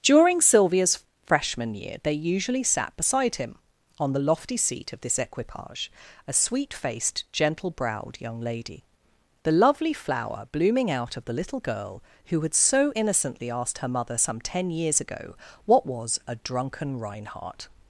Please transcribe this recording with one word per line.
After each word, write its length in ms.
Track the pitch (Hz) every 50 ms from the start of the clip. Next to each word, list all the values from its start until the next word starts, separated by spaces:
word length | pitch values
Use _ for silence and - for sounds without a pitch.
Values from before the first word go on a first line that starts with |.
| -
During 380 | - 277 302 330 359 359 349
Sylvia's 580 | - - - 214 196 175 180 185 185 170 - - _ _ _ _ _
Freshman 500 | - 170 147 - - - 127 117 113 107
year 220 | 101 - - - - -
they 100 | 151 151
usually 500 | 151 156 170 180 190 185 - 247 262 254
sat 320 | - - - 113 - _
beside 400 | - 165 - - 262 262 240 -
him, 200 | - 127 113 - _ _ _ _ _ _ _ _ -
on 140 | 151 139 135
the 60 | 139
lofty 380 | 139 147 160 - - - 254
seat 340 | 226 - - 123 - - - -
of 80 | -
this 180 | - 120 - -
equipage, 720 | 123 - - - 123 - - - - - 123 - - - _ - - - - - _
a 60 | - 135
sweet 400 | - - - 240 269 285 - -
faced, 500 | - - 135 113 117 - - - - - _
gentle 380 | - - 156 151 160 - - 180
browed 480 | 160 - 135 117 107 104 - - - -
young 220 | - 117 113 117
lady, 420 | 117 117 117 117 117 - 80 - _ _ _ _ _ _ _ _ _ _ _ _ _
the 80 | 156
lovely 420 | 160 170 220 269 294 - 320 320 294
flower 540 | - - - 139 120 113 110 117 110 107 -
blooming 380 | - 151 170 202 240 262 254 196
out 280 | 143 123 120 123 -
of 80 | 127 -
the 80 | - 117
little 260 | 131 185 - - 254
girl 440 | - - 110 104 101 98 95 113 - _ _ _ _
who 160 | - 170 160
had 140 | 151 156 -
so 380 | - - - - 269 285 294 -
innocently 560 | 220 220 214 190 - - 139 - - 117 120
asked 280 | 117 123 123 - - -
her 100 | - 127
mother 300 | 123 123 117 - 120
some 240 | - - - 117 117
ten 300 | - - - 180 185 180
years 300 | 165 160 165 156 147 -
ago 340 | - - - - - - - - - - - _ _
what 220 | - 226 262 -
was 320 | - 127 117 113 113 - - _ -
a 80 | 120
drunken 640 | 113 _ - 127 123 131 135 - - 156 143 135 120
reinhardt. 680 | 110 104 101 107 104 104 - 101 - 90 - - - - - - _